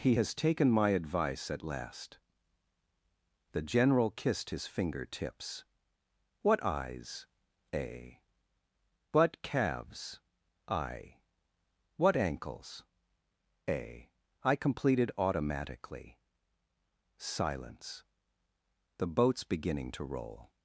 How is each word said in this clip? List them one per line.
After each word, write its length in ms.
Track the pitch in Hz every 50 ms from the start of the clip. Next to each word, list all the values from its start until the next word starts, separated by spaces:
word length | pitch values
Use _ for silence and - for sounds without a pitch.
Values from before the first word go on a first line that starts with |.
He 140 | - 135 117
has 200 | 120 107 - -
taken 380 | - - 160 160 - 156 131
my 200 | 113 110 107 104
advice 600 | 98 90 82 73 85 87 80 71 67 - - -
at 100 | 78 -
last." 580 | - 78 71 65 60 58 - - - - - - _ _ _ _ _ _ _ _ _ _ _ _ _ _ _ _ _ _ _ _ _ _ _ _ _ _
The 100 | - 85
General 500 | 80 78 - 120 123 135 139 127 117 107
kissed 400 | - - - 131 104 - - -
his 180 | - 76 -
finger 400 | - - - 95 85 - 69 64
tips." 580 | - - - - 67 - _ - - - - - _ _ _ _ _ _ _ _ _ _ _ _ _ _ _
What 200 | - 202 220 -
eyes!"" 640 | - 98 78 71 65 64 64 62 58 - - - - _ _ _ _ _ _ _ _ _ -
a 460 | 76 67 58 60 62 62 62 - _ _ _ _ _ _ _ _ _ _ _ _ _ _ _ _ _ _ _
What 280 | - 151 165 165 - _
calves 800 | - - - 135 113 85 65 60 57 - - - - - - - _ _ _ _ _ _ _ _ _ -
I 480 | 101 82 71 62 62 55 50 50 - _ _ _ _ _ _ _ _ _ _ _ _ _ _ _ _
What 180 | - 160 196 180
ankles!" 720 | 147 104 85 73 - - 76 57 - - - - - - _ _ _ _ _ _ _ _ _ _ _ _ _ _ _ _
a 440 | - - 67 58 57 58 58 - _ _ _ _ _ _ _
I 120 | - 131 143
completed 580 | - - 147 127 - - 139 131 123 120 110 -
automatically. 1000 | - 95 95 92 80 73 73 73 69 71 - 64 60 - - - 62 64 - - _ _ _ _ _ _ _ _ _ _ _ _ _ _ _ _ _ _ _ _
Silence." 880 | _ - - - - 95 78 71 65 62 58 58 - - - - - _ _ _ _ _ _ _ _ _ _ _ _ _ _ _ _ _ _ _ -
The 80 | 95
boat's 380 | 87 78 120 120 131 127 - -
beginning 480 | _ 98 80 76 87 78 71 64 64
to 120 | - - 76
roll." 460 | 65 67 62 58 55 55 - 60 _ _ _